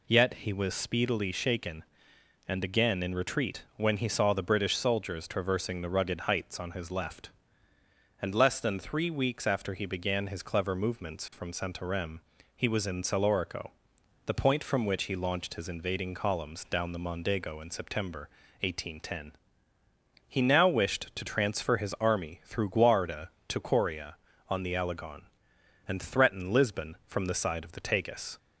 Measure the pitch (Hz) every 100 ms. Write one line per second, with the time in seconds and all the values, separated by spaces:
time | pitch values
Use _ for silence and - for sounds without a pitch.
0 | _ 117 123 - 107 98 95 - - 120
1 | 120 113 98 - 135 120 - 80 - _
2 | _ - _ _ - 92 92 101 117 92
3 | 90 90 87 - 123 - - - 107 104
4 | 110 - 104 98 92 107 98 - 127 113
5 | - 85 - 101 90 92 - 90 87 95
6 | 90 82 - 95 - - 87 92 85 92
7 | 80 - - _ _ _ _ _ _ _
8 | _ _ 98 104 131 - 113 98 - 151
9 | 170 151 127 120 107 98 - 95 98 92
10 | 98 98 98 101 - 107 95 92 110 117
11 | 82 78 - - 87 - 95 - 90 95
12 | 82 82 _ _ - _ 123 110 101 90
13 | 90 98 101 101 85 - - _ _ _
14 | _ _ - - 135 147 - 131 107 95
15 | - 95 90 90 - - 85 85 90 92
16 | 92 90 104 90 76 80 - 90 87 85
17 | 87 85 90 98 85 78 80 - 87 110
18 | 95 76 73 _ - _ 95 85 87 78
19 | - 85 73 - _ _ _ _ _ _
20 | _ _ _ 135 127 147 185 135 98 -
21 | - - 107 - 104 - - 117 101 -
22 | 110 107 78 85 - - 104 110 117 104
23 | 85 76 82 _ _ 110 - 127 95 78
24 | 73 - _ _ _ 95 92 90 90 85
25 | 82 73 - _ _ _ _ _ - 95
26 | - 127 131 95 90 117 127 92 78 -
27 | _ - 92 90 92 82 78 - - 104
28 | - - - - _ _